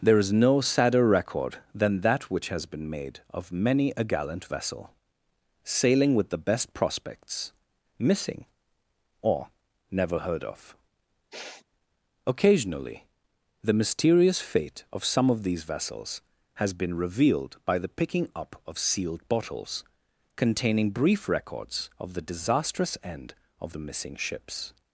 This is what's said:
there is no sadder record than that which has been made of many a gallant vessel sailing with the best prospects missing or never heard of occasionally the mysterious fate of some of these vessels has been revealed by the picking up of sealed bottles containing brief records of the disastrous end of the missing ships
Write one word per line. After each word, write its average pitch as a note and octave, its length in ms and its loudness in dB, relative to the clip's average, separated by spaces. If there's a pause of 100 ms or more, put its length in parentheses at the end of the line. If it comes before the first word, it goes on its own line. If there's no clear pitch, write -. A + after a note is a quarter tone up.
there A2 140 8
is G2 160 2
no B2+ 280 6
sadder B2 460 4
record E2+ 500 0 (180)
than G2+ 260 2
that A#2 300 0
which F2+ 180 -2
has D#2+ 160 -4
been D#2 240 -8
made C#2+ 300 -8 (120)
of F2 200 -8
many B2+ 440 0
a A#2+ 80 -2
gallant E2+ 420 -4
vessel - 440 -8 (760)
sailing C3+ 520 4
with G2+ 160 2
the E2 80 -2
best G2+ 340 -2
prospects - 800 -4 (460)
missing - 480 -2 (760)
or D#2 280 2 (420)
never F2+ 260 0
heard D#2+ 260 -4
of - 320 -14 (1500)
occasionally G2 800 2 (580)
the G#2+ 180 2
mysterious F3 600 4
fate - 540 -4
of F#2+ 100 -6
some C3 260 2
of A2+ 140 0
these F2 220 -2
vessels D2 560 -8 (320)
has G2+ 180 -2
been F2 240 -4
revealed F2+ 680 0
by F#2 120 2
the F2+ 160 -6
picking E3+ 400 -2
up - 220 -10 (100)
of - 140 -10
sealed E2+ 480 -4
bottles F#2+ 560 -4 (540)
containing A2 540 2
brief D#3+ 360 2
records D2 600 -4 (100)
of F2+ 140 -10
the E2+ 140 -6
disastrous A2 760 -2
end C#2 300 -12 (260)
of D#2+ 140 -10
the D#2 140 -10
missing C#2+ 300 -10
ships - 600 -10 (180)